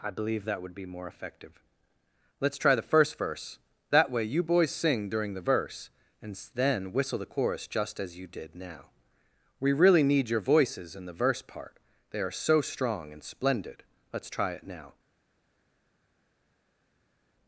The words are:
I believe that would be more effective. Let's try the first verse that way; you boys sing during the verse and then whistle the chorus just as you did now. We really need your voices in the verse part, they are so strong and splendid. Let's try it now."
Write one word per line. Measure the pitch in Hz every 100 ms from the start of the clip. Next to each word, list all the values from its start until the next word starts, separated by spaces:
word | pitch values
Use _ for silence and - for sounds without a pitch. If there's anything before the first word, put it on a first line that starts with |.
I | 104
believe | 98 107 110
that | 101 98
would | 90
be | 90
more | 92 90 90
effective. | - 90 _ 80 - _ _ _ _ _ _ _ _
Let's | 139 -
try | 147
the | 127
first | - 156 147 -
verse | 90 76 - - _ _ _
that | 143 139
way; | 120
you | 110 151
boys | 165 175 165
sing | - 160 117 101
during | 110 104
the | 95
verse | 87 123 73 - - _ _ _
and | 107 98 -
then | 120 135 110 95
whistle | 107 135 110
the | 98
chorus | - 120 87 -
just | 113 104 -
as | 95 87
you | 92
did | 87 80 87
now. | 92 78 - _ _ _ _ _ _ _
We | 139
really | 139 185 175
need | 139 143 117
your | 113
voices | 98 156 135 - 85 95
in |
the | 90
verse | 85 127 123
part, | - 80 67 _ _ _ _
they | 107
are | 92
so | - - 156
strong | 135 - 123 98 76
and | 76
splendid. | - - 135 120 76 - _ _ _
Let's | 107 -
try | - 98
it | 87 98
now." | 85 69 _ _ _ _ _ _ _ _ _ _ _ _ _ _ _ _ _ _ _ _ _ _ _ _ _